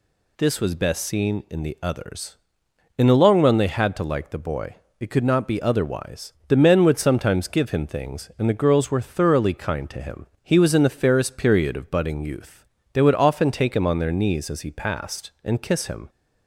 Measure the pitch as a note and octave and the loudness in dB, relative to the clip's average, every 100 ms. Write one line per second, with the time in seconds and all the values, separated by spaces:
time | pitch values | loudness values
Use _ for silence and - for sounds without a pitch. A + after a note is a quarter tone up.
0 | _ _ _ - D3+ - G2+ E2 F2 - | _ _ _ -2 -2 0 -4 -2 -2 -2
1 | - G#2+ G2+ G#2 - E2 D#2 - F2 D#2 | -4 -2 -2 -4 -6 -8 -8 -6 -8 -8
2 | - - - _ _ _ _ _ _ - | -12 -14 -16 _ _ _ _ _ _ 0
3 | B2 B2+ F#3+ F#3+ C#3+ A2+ G2 - G#2+ - | 4 6 6 6 4 4 0 0 -4 -2
4 | D#2+ D2 - D#2 D#2+ C#2+ G1+ - _ _ | -6 -6 -6 -10 -6 -8 -8 -16 _ _
5 | A2 C#3 B2 B2+ A2 A2 A#2 A2+ D2+ B1 | -4 -2 0 -2 -2 -2 0 0 -2 -6
6 | - - - _ _ C3+ D#3+ F#3 E3+ D3 | -12 -18 -20 _ _ 4 6 6 6 4
7 | C#3+ B2 A2+ F#2 - D#3+ C3+ F2 D2+ D2 | 2 2 2 0 -2 -4 -2 -4 -4 -8
8 | C2 C2+ - - A2+ G#2+ C#3+ C#3+ C3+ C3 | -8 -12 -14 -4 -2 0 2 2 2 -4
9 | - - F3 C#3+ G#2 F2 - D2+ C2+ C2 | -4 0 2 4 2 -2 -6 -6 -6 -10
10 | C#2 - - _ _ E3+ E3+ D#3 C#3 - | -12 -12 -18 _ _ 4 4 4 2 2
11 | C3 C3 C3 - B2+ G2+ D2 C2+ C2+ F2 | 2 2 0 -2 2 4 2 -6 -4 -4
12 | D#2+ D2+ D2 C2 - _ _ _ _ C3 | -4 -6 -8 -10 -14 _ _ _ _ 2
13 | C#3+ - D3 - D3 - C3 G#2+ F2 E2+ | 2 4 2 2 -2 0 -2 0 0 0
14 | E2 F2 G#2+ D#2+ - D2 D#2 - G#2+ F2 | -2 0 0 -2 -6 -10 -10 -8 -8 -8
15 | - - - _ - A#2+ - F3 - A1+ | -10 -14 -16 _ -6 -6 -2 -4 -4 -12
16 | A#1+ _ _ _ | -14 _ _ _